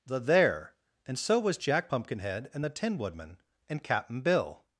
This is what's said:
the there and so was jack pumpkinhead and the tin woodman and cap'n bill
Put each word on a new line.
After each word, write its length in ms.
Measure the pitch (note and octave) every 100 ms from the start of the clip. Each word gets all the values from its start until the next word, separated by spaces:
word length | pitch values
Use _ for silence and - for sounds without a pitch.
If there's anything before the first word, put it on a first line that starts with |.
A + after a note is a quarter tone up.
the 140 | - C3
there 560 | A#2+ F3+ D3+ D#2 D#2 _ _ _
and 140 | - C3
so 200 | - A#3
was 180 | G#3+ E3+
jack 320 | - D3+ -
pumpkinhead 640 | C3 - A2 G2 F#2 -
and 100 | C#3+
the 60 | D3
tin 280 | D3 A3+ F#3
woodman 420 | G2+ E2 D#2+ E2+ _ _ _
and 120 | G#2
cap'n 380 | - A2 - A#2+
bill 460 | C3 F3 D#2 D#2 _